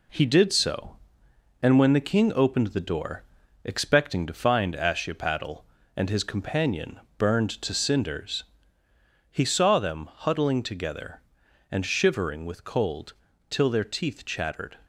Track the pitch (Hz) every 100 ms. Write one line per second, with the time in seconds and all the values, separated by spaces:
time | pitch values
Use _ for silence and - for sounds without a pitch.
0 | _ - 135 147 196 - - - - -
1 | - _ _ _ _ _ 127 131 135 143
2 | 139 196 220 - 131 131 107 98 85 80
3 | - 82 - _ _ _ - - - 147
4 | 147 92 80 - 120 120 95 76 85 82
5 | - 82 82 78 71 78 _ _ _ -
6 | 95 104 - 104 - 151 156 85 - -
7 | _ _ 104 113 107 - - 95 - 139
8 | 87 73 - - - _ _ _ _ _
9 | _ _ _ - 131 - 180 196 95 80
10 | 78 - - 156 147 127 117 95 82 76
11 | - - _ _ _ _ _ 98 95 -
12 | 190 131 82 76 82 90 - 131 98 76
13 | - _ _ _ _ - 139 117 101 -
14 | 160 - - - 80 - - -